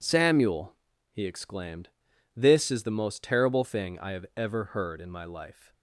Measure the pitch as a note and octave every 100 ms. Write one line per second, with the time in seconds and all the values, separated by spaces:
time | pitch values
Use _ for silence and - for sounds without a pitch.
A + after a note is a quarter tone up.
0 | - E3 E3+ D#3 A#2 D#2+ - _ _ _
1 | _ - F#2+ - - G2 F2 E2 F2 _
2 | _ _ _ - C3 D3+ - B2 A2 G#2+
3 | G#2 - - B2 C3 B2+ B2+ A2 F#2 F2+
4 | G2 F#2+ F2+ - A2 A2+ G2+ G#2+ F2+ D#2
5 | F2+ F2 E2+ E2+ D#2 - - _